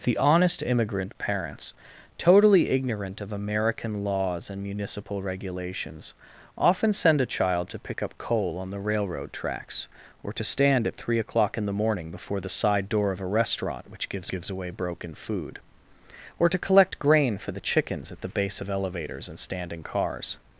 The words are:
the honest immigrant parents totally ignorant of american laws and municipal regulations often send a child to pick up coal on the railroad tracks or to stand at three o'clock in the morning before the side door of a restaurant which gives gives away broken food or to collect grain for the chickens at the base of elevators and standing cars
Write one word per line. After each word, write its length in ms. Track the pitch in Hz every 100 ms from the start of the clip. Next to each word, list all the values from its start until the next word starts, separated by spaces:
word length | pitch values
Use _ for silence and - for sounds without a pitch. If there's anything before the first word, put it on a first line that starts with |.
the 140 | - 110
honest 460 | 143 165 180 -
immigrant 500 | - 120 110 98 95 -
parents 540 | - 101 80 - - - - - - -
totally 540 | 170 196 208 196 92
ignorant 500 | 135 131 104 98 101
of 100 | 101
american 720 | 104 101 107 110 - 113 104
laws 460 | 101 98 95 87 -
and 140 | 98
municipal 580 | 101 101 101 - - 101
regulations 960 | 95 95 95 90 90 92 78 80 - - - - - -
often 340 | 151 185 220
send 300 | 202 165 151
a 60 | 123
child 420 | - 92 87 90
to 100 | 101
pick 220 | - -
up 160 | 101 -
coal 400 | - 113 95 85
on 120 | 92
the 80 | 98
railroad 520 | 101 107 98 76 71
tracks 560 | - 73 60 - - - - - _
or 100 | -
to 100 | -
stand 440 | 110 - 139 135 101
at 100 | -
three 220 | - 117
o'clock 360 | - 117 104
in 120 | - 101
the 60 |
morning 360 | 101 110 101 80
before 300 | 90 - 101
the 100 | 92
side 400 | - 107 101 98
door 220 | 107 101
of 100 | 95
a 60 | 92
restaurant 580 | 107 117 - 87 65 -
which 200 | 95 -
gives 220 | 98 -
gives 240 | 92 82
away 180 | 95 90
broken 460 | 87 90 87 87
food 440 | 76 - 104 71 - - - _ - - - - -
or 120 | 170
to 80 | 180
collect 400 | - 190 185 -
grain 400 | 143 156 135 101
for 140 | -
the 80 | 92
chickens 500 | - 156 - 85 69
at 100 | 95
the 80 | 95
base 320 | 101 98 -
of 80 | 98
elevators 580 | 98 95 87 76 67 -
and 120 | 80
standing 440 | - 92 87 85
cars 540 | 80 101 90 64 - - _